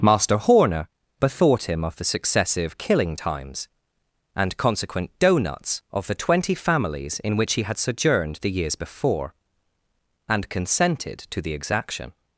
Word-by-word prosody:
Master 105 -1 +5
Horner 105 - +5 0.3
bethought 135 - +3
him 80 -1 -2
of 80 - -5
the - - -8
successive 85 -3 +1
"killing 80 -2 +1
times," 70 -3 -6 0.7
and 95 -2 -1
consequent 105 -8 -1
doughnuts 180 -7 +2
of 100 -2 -4
the 105 - -2
twenty 180 +2 +1
families 75 - -1
in 105 0 -2
which 110 +1 +1
he 115 - 0
had 110 +1 -5
sojourned 115 - +1
the 100 - -3
years 90 -5 -2
before, - - -3 0.9
and 105 -4 0
consented 125 - 0
to - - -7
the 80 - -6
exaction. 70 -4 -4
105 Hz, 140 wpm, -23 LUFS, 80-135 Hz, 0.9 s, Master